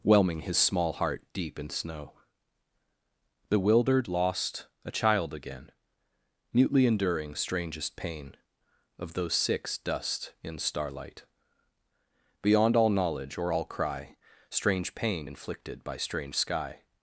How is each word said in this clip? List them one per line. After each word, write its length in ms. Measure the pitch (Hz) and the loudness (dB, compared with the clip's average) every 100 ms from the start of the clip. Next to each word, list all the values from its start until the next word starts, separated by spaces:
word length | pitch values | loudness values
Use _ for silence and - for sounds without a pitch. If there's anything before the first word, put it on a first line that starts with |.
Whelming 380 | 101 104 92 80 | 8 6 6 0
his 160 | - 85 | -2 0
small 360 | - 92 85 | 2 2 -2
heart 280 | - 82 67 _ | 0 -2 -2 _
deep 280 | - 80 73 | -6 -6 -6
in 100 | 73 | -8
snow. 440 | - 82 78 73 _ _ _ _ _ _ _ _ _ _ _ _ _ _ | -8 -8 -8 -12 _ _ _ _ _ _ _ _ _ _ _ _ _ _
Bewildered, 580 | 101 95 113 120 131 117 | 2 6 4 6 2 2
lost, 600 | 87 90 92 - - - _ | 0 0 0 -6 -8 -16 _
a 80 | - | -8
child 420 | - 110 104 82 | 0 2 2 0
again,' 380 | 76 69 67 - _ _ _ _ _ _ _ _ | -6 -10 -12 -14 _ _ _ _ _ _ _ _
Mutely 320 | 120 131 139 | 2 4 6
enduring 500 | 123 107 95 82 76 | 4 4 2 0 -4
strangest 600 | 76 - 90 85 78 - | -6 -4 -4 -4 -6 -8
pain 400 | - 85 78 71 - _ _ _ _ _ - | -6 -8 -6 -10 -16 _ _ _ _ _ -10
[of 160 | 87 | -6
those 220 | - 87 | -4 -2
six] 420 | - - 98 - - | -2 0 -2 -4 -8
Dust 560 | - 76 - - - _ | -4 -4 -4 -8 -10 _
in 140 | 85 80 | -10 -6
Starlight 680 | - 80 73 69 67 - _ _ _ _ _ _ _ _ _ _ _ _ | -6 -4 -6 -8 -12 -16 _ _ _ _ _ _ _ _ _ _ _ _
Beyond 340 | 104 107 113 | 4 6 6
all 140 | 117 110 | 6 4
knowledge 480 | 98 87 71 69 85 | 4 2 -2 -6 -4
or 140 | 87 | 0
all 140 | 82 | 0
cry, 500 | 80 - 76 69 71 - _ _ _ | -2 -4 -4 -4 -10 -18 _ _ _
Strange 460 | - 104 95 87 | -2 0 0 -2
pain 340 | - 113 87 69 | -4 -2 -2 -6
inflicted 560 | 71 - 85 - 69 | -10 -10 -10 -10 -10
by 140 | 69 67 | -8 -8
strange 380 | - 85 71 | -4 -6 -4
sky. 480 | - - 82 69 - _ _ | -6 -4 -4 -4 -12 _ _